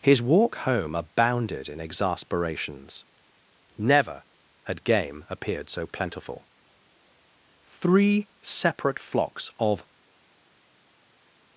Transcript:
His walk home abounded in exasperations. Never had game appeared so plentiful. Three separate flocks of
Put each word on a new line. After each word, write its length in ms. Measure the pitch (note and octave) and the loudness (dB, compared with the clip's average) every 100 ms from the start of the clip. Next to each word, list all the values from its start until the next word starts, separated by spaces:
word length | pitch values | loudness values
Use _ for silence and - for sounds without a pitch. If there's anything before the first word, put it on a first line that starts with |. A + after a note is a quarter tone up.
His 200 | - C3 | 6 4
walk 340 | A#2+ E3+ A#3 - | 6 4 4 0
home 380 | C3+ A#2+ D#2 | -2 0 0
abounded 720 | E2 D#2+ - A#2 B2 A#2 C#2+ C#2 | -4 -2 2 2 2 -2 -6 -8
in 100 | D2+ | -10
exasperations. 1300 | E2 - F#2+ E2 - F2+ E2+ D2+ - C#2 C#2 - - _ _ _ _ _ _ - | -10 -2 -2 -2 -2 -2 -2 -4 -8 -12 -8 -8 -8 _ _ _ _ _ _ -4
Never 460 | A2 C#3+ G#2 C#2 _ _ _ _ | 4 4 2 -10 _ _ _ _
had 200 | - F2 | -8 -4
game 420 | - A2 D2+ D2+ D#2 | 2 2 0 -10 -12
appeared 400 | E2+ - E2 D2 | -8 -6 -6 -6
so 160 | - | -8
plentiful. 600 | E2 - F2 E2+ - B1+ _ _ _ _ _ _ _ _ _ _ _ _ _ | -8 -6 -6 -6 -12 -14 _ _ _ _ _ _ _ _ _ _ _ _ _
Three 580 | - F3 F#3+ G3+ G#3 G3+ _ | -4 4 6 6 2 -2 _
separate 580 | - - F3 - C#3 C3+ | -4 0 0 0 -4 -4
flocks 520 | - B2 E2+ - - - | -4 -2 -2 -6 -12 -2
of 260 | A2 G2+ - _ _ _ _ _ _ _ _ _ _ _ _ _ _ _ _ | 0 0 -6 _ _ _ _ _ _ _ _ _ _ _ _ _ _ _ _